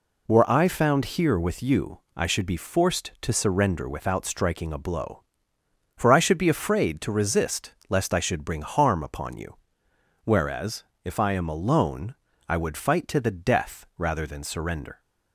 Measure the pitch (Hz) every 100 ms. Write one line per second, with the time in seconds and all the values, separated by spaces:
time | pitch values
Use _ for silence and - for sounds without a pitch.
0 | _ _ - 113 - 127 180 - 156 143
1 | 127 - 165 92 87 - 123 117 55 95
2 | _ - 90 - 92 85 - 170 175 -
3 | - - - 110 104 92 101 80 65 71
4 | 98 92 - - 90 82 82 73 90 82
5 | - - _ _ _ _ _ _ _ -
6 | 120 143 - 170 175 147 - 208 107 76
7 | - 107 104 196 - - - _ _ 95
8 | - 92 - 82 73 78 76 - 139 90
9 | 69 - 64 57 - - _ _ _ _
10 | _ _ - 104 71 65 98 - _ _
11 | 92 - 101 95 82 78 101 156 87 65
12 | 98 - _ _ - 85 82 - - 160
13 | - 151 113 90 92 120 - - - -
14 | 82 78 76 73 71 85 82 82 64 -
15 | _ _ _